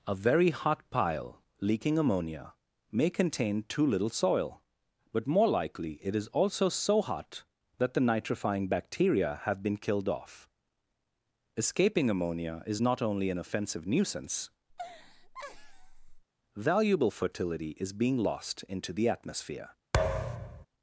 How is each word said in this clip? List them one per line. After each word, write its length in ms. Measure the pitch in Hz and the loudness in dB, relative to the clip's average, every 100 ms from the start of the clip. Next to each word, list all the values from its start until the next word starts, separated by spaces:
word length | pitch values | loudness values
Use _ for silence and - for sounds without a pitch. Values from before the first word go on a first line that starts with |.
| - | -4
A 80 | |
very 340 | 98 107 156 180 | 2 4 6 4
hot 320 | 135 151 151 _ | 2 0 -2 _
pile 540 | 127 87 78 60 - _ _ | 0 0 0 -6 -14 _ _
leaking 400 | 101 110 151 156 | 0 2 2 2
ammonia 540 | 147 95 80 78 - _ _ _ _ | 4 2 0 -6 -12 _ _ _ _
may 200 | 107 165 | 0 2
contain 540 | - 180 - 110 107 107 | 2 0 2 0 0 -2
too 160 | - | 0
little 240 | 147 95 110 | 2 2 0
soil, 540 | - 185 139 73 - _ _ _ _ _ | 2 2 2 0 -8 _ _ _ _ _
but 140 | 110 120 | -4 2
more 200 | 175 220 | 4 4
likely 520 | 101 80 - 82 76 | 2 -2 -4 -6 -4
it 140 | 95 | -2
is 120 | 107 104 | -2 -2
also 400 | 143 196 - 190 | 0 0 2 0
so 340 | - - 208 | 2 2 2
hot 400 | - 80 - - _ _ _ _ | 2 -4 -6 -16 _ _ _ _
that 160 | 123 | 0
the 80 | 143 | 4
nitrifying 680 | 123 113 - 117 107 101 95 | 4 2 0 -2 0 0 0
bacteria 760 | 92 - - 190 117 78 73 | 0 -2 0 4 4 2 0
have 180 | - 98 | -2 0
been 160 | 101 104 | 0 -2
killed 320 | - 104 98 | 0 0 0
off. 400 | 69 - - - _ _ _ _ _ _ _ _ _ _ | -4 -6 -20 -20 _ _ _ _ _ _ _ _ _ _
Escaping 540 | - 110 - 196 196 127 | -4 -2 2 2 4 2
ammonia 540 | 95 85 82 82 80 | 2 0 -2 -4 -6
is 160 | - 104 | -6 0
not 220 | 123 123 | 0 2
only 260 | 113 101 98 | 0 0 0
an 100 | 90 | -2
offensive 480 | - 107 104 87 85 | -4 -4 -4 -6 0
nuisance, 640 | 147 104 76 67 - - _ _ - 698 679 - - - - 554 - - - - - - - _ _ _ 101 | 0 0 -4 -8 -10 -10 _ _ -16 -16 -16 -20 -20 -20 -14 -14 -14 -18 -18 -18 -18 -18 -18 _ _ _ -4
valuable 540 | 117 190 220 185 117 | 0 2 4 4 2
fertility 680 | - 90 - 90 80 78 - | 2 -4 -2 -2 -2 -6 -6
is 160 | 98 | -6
being 240 | 101 123 131 | 0 0 2
lost 460 | 92 71 - - | 0 -2 -8 -12
into 280 | - 95 - | -8 -8 -6
the 160 | 90 113 | 0 0
atmosphere. 680 | 92 - - - 69 - - _ - - - - - - - - _ | 0 -6 -10 -8 -10 -12 -18 _ 0 2 -2 -4 -8 -10 -14 -20 _